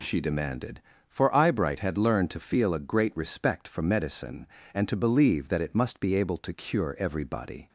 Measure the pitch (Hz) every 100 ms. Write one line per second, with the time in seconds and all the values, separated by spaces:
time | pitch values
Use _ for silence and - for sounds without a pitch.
0 | - 92 78 76 73 64 - - _ _
1 | _ - 135 139 165 120 80 71 95 87
2 | 110 107 87 - - 127 107 82 71 110
3 | 110 - 76 - 135 95 - - 82 107
4 | 78 - 62 - 62 - - 98 98 104
5 | 117 123 143 78 69 85 80 104 123 -
6 | 98 95 92 85 - 85 - 107 78 -
7 | 92 76 67 57 64 55 -